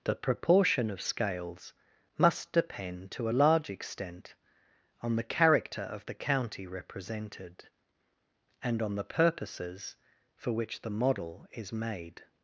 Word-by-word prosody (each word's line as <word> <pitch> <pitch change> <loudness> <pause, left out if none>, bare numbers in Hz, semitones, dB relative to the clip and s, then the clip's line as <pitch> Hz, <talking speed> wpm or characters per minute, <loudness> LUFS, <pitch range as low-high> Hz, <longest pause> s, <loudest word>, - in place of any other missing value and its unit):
The - - +1
proportion 170 - +4
of 95 -3 -6
scales 90 -5 -3 0.4
must - - +4
depend 90 0 -2
to 115 -2 -3
a - - +1
large 150 +3 +5
extent 95 -2 -8 0.7
on 115 -1 0
the 115 - 0
character 160 +6 +4
of - - -8
the - - -6
county 125 -9 -1
represented, 95 0 -9 0.9
and 115 -2 -1
on 105 -2 -1
the 100 - -2
purposes 105 - -1 0.4
for 120 - -3
which 115 0 -3
the 115 - -6
model 105 -7 -1
is 110 -3 -9
made. 110 -7 -6
110 Hz, 130 wpm, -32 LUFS, 95-120 Hz, 0.9 s, large